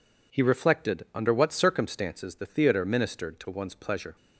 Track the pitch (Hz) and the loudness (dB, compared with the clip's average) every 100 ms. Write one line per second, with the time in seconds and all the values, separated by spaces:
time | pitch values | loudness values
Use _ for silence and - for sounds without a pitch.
0 | _ _ _ - 123 127 165 151 - 87 | _ _ _ 0 2 4 2 2 -2 -6
1 | - 113 110 117 156 - 180 180 110 - | -6 -2 0 2 2 4 2 2 -6 -4
2 | 92 - 92 - 98 - 147 98 92 123 | -6 -6 -14 -12 -8 2 4 4 2 0
3 | 110 - 80 80 - 95 95 - - 98 | 0 -4 -10 -8 -10 -8 -10 -10 -6 -6
4 | 80 - _ | -8 -18 _